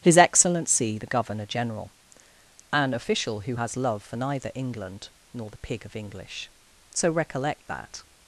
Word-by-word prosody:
"His 175 -2 +7
Excellency 165 - +7
the 110 - -10
Governor 105 -4 -3
General, 115 -1 -5 0.8
an 145 -2 +2
official 115 - -2
who 120 +4 -6
has 120 0 -5
love 110 -5 -2
for 115 - -12
neither 130 +2 -4
England 110 -7 -9 0.2
nor 115 -3 -11
the - - -19
pig 115 -6 -9
of 105 - -18
English. 105 -4 -11 0.4
So 175 - +1
recollect 150 -3 -3
that." - - -10
120 Hz, 150 wpm, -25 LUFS, 105-140 Hz, 0.8 s, His